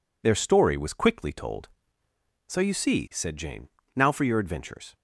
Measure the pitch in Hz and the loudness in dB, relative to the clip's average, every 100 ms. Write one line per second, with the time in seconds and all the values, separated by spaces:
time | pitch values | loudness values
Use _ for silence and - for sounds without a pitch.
0 | _ _ 113 104 - 196 117 71 73 - | _ _ 0 0 4 4 6 2 -6 2
1 | 233 233 73 - - 52 - _ _ _ | 0 2 -8 -8 -10 -10 -12 _ _ _
2 | _ _ _ _ _ 180 196 190 - 185 | _ _ _ _ _ -2 -2 0 0 -2
3 | - - 85 78 80 55 58 _ _ - | -2 -8 -8 -6 -10 -10 -16 _ _ 0
4 | 135 - 135 113 92 80 - - - _ | 0 2 0 0 -2 -6 -8 -18 -20 _